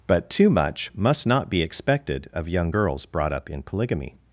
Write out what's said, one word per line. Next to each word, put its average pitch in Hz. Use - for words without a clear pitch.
But -
too 202
much 78
must 123
not 127
be 90
expected 82
of 80
young 85
girls 82
brought 76
up -
in 73
Polygamy. 95